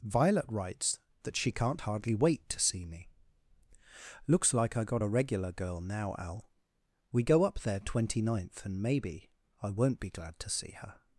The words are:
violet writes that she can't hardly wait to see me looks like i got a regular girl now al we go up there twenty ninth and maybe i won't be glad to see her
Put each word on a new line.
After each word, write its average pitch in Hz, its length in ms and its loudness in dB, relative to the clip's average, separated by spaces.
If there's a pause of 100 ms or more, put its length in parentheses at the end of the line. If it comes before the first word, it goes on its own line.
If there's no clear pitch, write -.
violet 135 440 4
writes 98 520 -2 (240)
that - 120 -6
she - 160 0
can't 123 300 0
hardly 107 340 0
wait 151 340 4
to - 100 -6
see 92 260 0
me 82 240 -14 (1200)
looks 160 260 4
like 117 240 2
i 110 60 0
got 113 200 0
a 107 60 2
regular 104 440 0
girl 90 280 -6
now 98 400 -4
al 87 300 -8 (600)
we 120 120 2
go 156 200 6
up - 160 -2
there 101 200 -2
twenty 113 420 0
ninth 110 440 -2
and 95 160 -4
maybe 107 500 -2 (320)
i 101 80 -2
won't 120 280 2
be 101 100 -8
glad 85 320 -10
to - 80 -10
see - 220 -6
her - 280 -16 (200)